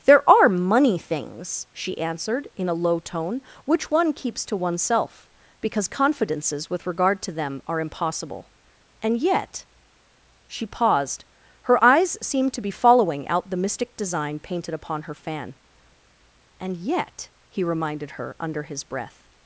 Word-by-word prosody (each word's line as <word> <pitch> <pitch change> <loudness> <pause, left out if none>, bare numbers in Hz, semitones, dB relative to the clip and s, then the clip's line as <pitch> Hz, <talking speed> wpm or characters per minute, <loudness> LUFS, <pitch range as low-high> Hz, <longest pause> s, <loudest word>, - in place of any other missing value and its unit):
"There 285 0 +9
are - - +10
money 195 +5 +4
things," 165 +2 -6
she 185 - -6
answered, 165 - -3
in 185 -2 -3
a 170 -1 -1
low 170 -1 +2
tone, 170 +10 -5 0.2
"which 310 +2 +1
one 320 0 +4
keeps 250 -4 -5
to 210 - -3
oneself, 180 +5 -1 0.3
because 210 -3 -1
confidences 165 - -1
with 180 0 -5
regard 185 +2 +2
to - - -5
them 145 -5 -5
are 165 0 -2
impossible. 160 +1 -5 0.5
And 230 +2 +1
yet" 375 +3 0 0.8
She 230 - -6
paused. 205 - +1 0.4
Her 245 -1 +5
eyes 300 +9 +7
seemed 265 -1 0
to - - -5
be 200 - -4
following 205 - +5
out 180 +2 -1
the 185 -1 -2
mystic 240 +5 -3
design 150 -7 -3
painted 170 0 -7
upon 155 -1 -6
her 155 - -10
fan. 150 -3 -9 1.1
"And 185 -1 -6
yet?" 280 - -4 0.2
he 190 - -4
reminded 155 -3 -4
her - - -8
under 155 -2 -5
his 145 -3 -8
breath. - - -10
180 Hz, 150 wpm, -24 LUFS, 160-235 Hz, 1.1 s, are